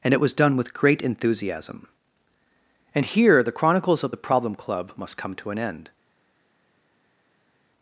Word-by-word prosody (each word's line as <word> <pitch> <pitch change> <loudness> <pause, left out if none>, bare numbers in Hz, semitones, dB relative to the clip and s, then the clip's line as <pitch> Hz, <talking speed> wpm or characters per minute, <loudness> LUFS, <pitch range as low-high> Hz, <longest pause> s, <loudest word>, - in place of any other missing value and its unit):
And 130 - +3
it 135 - +3
was 145 -4 +3
done 145 -3 +3
with 125 -1 -4
great 145 +1 +3
enthusiasm. 115 -5 -3 1.1
And 145 -2 +1
here 215 - +6
the 120 - -3
chronicles 165 +3 +2
of 135 -3 -4
the 120 - -9
Problem 120 -5 -1
Club - - -7
must - - -7
come 95 - -9
to 105 - -10
an 105 - -6
end. 115 -3 -8
130 Hz, 155 wpm, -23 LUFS, 115-145 Hz, 1.1 s, here